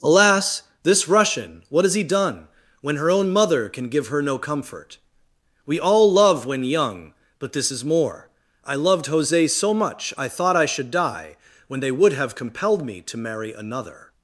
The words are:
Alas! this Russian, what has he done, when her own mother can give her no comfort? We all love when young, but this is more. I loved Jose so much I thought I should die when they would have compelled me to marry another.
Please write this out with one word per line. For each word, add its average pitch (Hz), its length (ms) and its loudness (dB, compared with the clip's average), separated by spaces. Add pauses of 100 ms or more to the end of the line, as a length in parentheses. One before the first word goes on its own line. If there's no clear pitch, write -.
Alas! 196 600 4 (180)
this 185 260 2
Russian, 127 600 0
what 170 160 2
has 185 80 2
he 208 80 0
done, 156 460 -2 (340)
when 143 140 -4
her 156 160 0
own 196 180 2
mother 170 400 2
can 123 180 -10
give 127 200 -2
her 147 120 -4
no 143 200 -4
comfort? 135 580 -10 (720)
We 160 120 -4
all 208 320 4
love 185 320 4
when 131 200 -4
young, 120 500 -4 (240)
but - 160 -12
this 139 180 -2
is 123 140 -8
more. 143 460 -2 (360)
I 139 100 -4
loved 160 320 0
Jose 160 400 2
so 208 260 -2
much 208 440 -4
I 135 120 -6
thought 180 260 0
I 160 80 4
should 139 260 -4
die 101 460 -4 (320)
when 135 140 -6
they 131 100 -2
would 165 220 4
have 135 200 -4
compelled 160 520 -4
me 95 160 -10
to - 160 -12
marry 110 340 -8
another. 107 600 -12 (120)